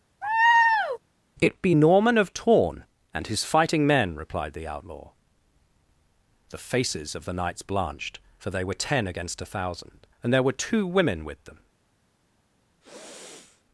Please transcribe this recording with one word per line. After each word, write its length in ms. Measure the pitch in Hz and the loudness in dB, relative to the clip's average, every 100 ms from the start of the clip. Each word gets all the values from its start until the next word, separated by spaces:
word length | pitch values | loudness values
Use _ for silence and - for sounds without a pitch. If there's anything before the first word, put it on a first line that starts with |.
| _ _ 807 906 932 932 906 880 679 480 _ _ _ - | _ _ -2 4 6 6 6 2 -2 -8 _ _ _ 0
"It 220 | 160 - | 0 2
be 140 | 190 | 2
Norman 440 | 156 156 190 220 233 | 4 6 6 6 2
of 160 | 196 | 0
Torn 520 | - - 208 87 69 - _ _ | -2 4 4 4 -4 -18 _ _
and 140 | 78 - | -10 -6
his 160 | 107 | -6
fighting 420 | - 156 165 160 | 0 2 2 2
men," 300 | 143 143 101 | 4 4 2
replied 380 | 76 82 90 78 | -4 -8 -6 -6
the 160 | 76 80 | -8 -10
outlaw. 420 | 73 80 73 69 _ _ _ _ _ _ _ _ _ _ _ _ _ _ | -10 -12 -16 -18 _ _ _ _ _ _ _ _ _ _ _ _ _ _
The 60 | - | -18
faces 560 | - 127 123 85 73 | -4 -2 -2 -6 -8
of 120 | 85 | -10
the 80 | 87 | -8
knights 300 | 90 87 - | -4 -4 -6
blanched, 580 | - 98 82 73 - - _ _ | -4 -2 -2 -6 -12 -14 _ _
for 140 | 98 | -6
they 120 | 92 | -4
were 120 | 92 95 | -4 -4
ten 320 | - 143 95 | -2 -2 -2
against 340 | 87 85 - | -6 -8 -10
a 40 | 92 | -8
thousand, 600 | 101 92 87 - - _ _ | -6 -6 -8 -14 -20 _ _
and 100 | 123 | 0
there 120 | 131 | 2
were 80 | 131 | 2
two 340 | - - 226 185 | -2 -2 -2 2
women 400 | 185 156 85 78 | 2 2 -2 -8
with 180 | 71 - | -12 -18
them. 180 | - _ _ _ _ _ _ _ _ _ _ _ _ - - - - - 151 - _ _ | -20 _ _ _ _ _ _ _ _ _ _ _ _ -20 -20 -18 -18 -18 -20 -20 _ _